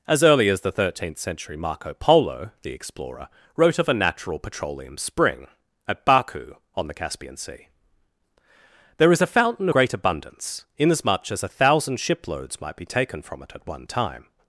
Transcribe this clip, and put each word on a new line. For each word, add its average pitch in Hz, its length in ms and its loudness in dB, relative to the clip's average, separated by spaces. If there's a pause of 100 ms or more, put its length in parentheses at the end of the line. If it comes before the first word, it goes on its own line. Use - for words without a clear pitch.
As 151 160 2
early 139 260 6
as 95 120 0
the 95 100 -2
thirteenth 90 480 -4
century - 360 -10
Marco 78 380 -8
Polo, 101 580 2 (120)
the 67 80 -10
explorer, 65 580 -14 (260)
wrote 165 220 4
of 165 100 -2
a 147 60 0
natural 90 460 -2
petroleum 69 580 -10
spring 69 500 -2 (400)
at - 180 -6
Baku, 120 500 2 (200)
on 85 120 -2
the 76 60 -10
Caspian 71 440 -10
Sea: - 300 -16 (1300)
"There 165 140 6
is 170 100 4
a 175 60 4
fountain 233 420 0
great 131 220 4
abundance, - 720 -4 (120)
inasmuch 147 560 2
as 98 100 -4
a 95 60 -6
thousand 139 500 2
shiploads 73 640 -6
might 76 160 -10
be 87 100 -12
taken 123 340 -4
from 71 220 -14
it 69 100 -20
at - 140 -16
one 71 220 -12
time. 76 380 -4 (240)